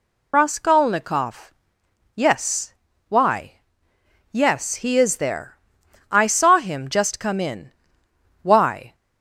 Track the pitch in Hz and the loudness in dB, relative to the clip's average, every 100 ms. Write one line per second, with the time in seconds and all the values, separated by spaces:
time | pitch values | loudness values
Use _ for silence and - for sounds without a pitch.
0 | _ _ _ 285 302 - - 311 277 175 | _ _ _ 0 0 -2 2 2 2 -2
1 | - 151 123 - - _ _ _ _ _ | -4 -4 -4 -10 -20 _ _ _ _ _
2 | _ - 277 - - - - _ _ _ | _ -2 0 0 -4 -8 -10 _ _ _
3 | _ 220 247 107 - _ _ _ _ _ | _ 0 2 -2 -8 _ _ _ _ _
4 | _ _ _ 220 285 156 - - 247 247 | _ _ _ -2 0 0 -6 -8 -2 2
5 | 247 - 139 87 - _ _ _ _ _ | 2 0 -4 -6 -10 _ _ _ _ _
6 | _ 202 214 - 330 359 208 143 135 196 | _ 0 2 2 4 4 2 -8 -4 -2
7 | 202 - 214 196 170 107 131 _ _ _ | -2 -4 -6 -4 -4 -8 -14 _ _ _
8 | _ _ _ _ 180 214 151 98 - _ | _ _ _ _ 2 4 4 -4 -16 _
9 | _ _ | _ _